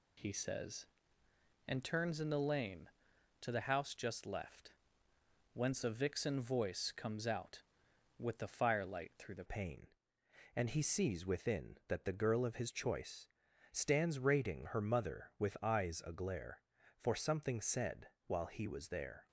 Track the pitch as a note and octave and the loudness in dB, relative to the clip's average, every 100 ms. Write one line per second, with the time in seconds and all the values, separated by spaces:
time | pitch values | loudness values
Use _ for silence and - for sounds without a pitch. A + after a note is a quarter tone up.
0 | _ - G#2 G2 - - - - - _ | _ -8 -6 -4 -4 -4 -6 -10 -14 _
1 | _ _ _ _ _ _ - C3 - E3 | _ _ _ _ _ _ -4 -4 0 0
2 | E3+ D#3 D#3 D3 C#3+ D3 G#2+ F2+ E2+ _ | 0 0 0 2 2 2 0 -6 -14 _
3 | _ _ _ _ - A#2+ C3 C#3 C#3 - | _ _ _ _ -2 -2 2 0 0 -2
4 | A#2+ - - F#2 - - - - _ _ | -2 -2 -4 -6 -6 -16 -20 -20 _ _
5 | _ _ _ _ _ G#2+ B2 C3+ A#2+ A2 | _ _ _ _ _ 0 0 2 -2 0
6 | C#3+ - D3+ C#3 A#2+ B2+ G2+ - - - | 0 0 0 0 2 2 2 0 -4 -4
7 | A#2 G#2+ A2+ G2+ - - _ _ _ _ | -4 -2 0 -2 -4 -16 _ _ _ _
8 | _ - A#2+ - G#2+ - A#2+ A2 F#2+ F#2 | _ -4 -4 -2 -6 2 4 4 0 -6
9 | E2+ - - F#2+ F2 A#2 F2+ C2 - _ | -8 -12 -12 -12 -6 -4 -4 -6 -14 _
10 | _ _ _ - - - A#2+ D3+ D3 - | _ _ _ -20 -6 -2 0 0 0 2
11 | F3+ F2 F#2 F2+ - G2 A1+ - - F2+ | 2 0 0 0 2 -2 -4 -14 -4 -2
12 | - F#2+ A2 A#2 B2 - A#2+ - B2+ D2 | -2 2 4 4 2 -2 -4 -2 0 0
13 | - - - _ _ _ - - - D3 | -4 -14 -18 _ _ _ -8 -2 4 4
14 | E3+ C#3 C3 C#3+ G#2+ C#2 B1+ A#2 G#2 A#2+ | 4 4 6 6 4 -4 -2 0 4 2
15 | F2+ B1 - _ G2+ - G#2+ A2 F2+ E2 | 2 -6 -12 _ 0 2 2 2 2 -4
16 | - E2+ F#2 F2+ A#1+ - _ _ - _ | -6 -4 -2 -2 -6 -12 _ _ -20 _
17 | A#2+ G#2+ - D#3 C#3 A#2+ - B2+ G#2 - | 0 2 2 0 0 0 0 0 0 -4
18 | - _ - F2 E2+ - G#2 C#2+ - F2 | -14 _ -2 0 0 -4 -4 -4 -4 -4
19 | C2+ - - | -4 -10 -18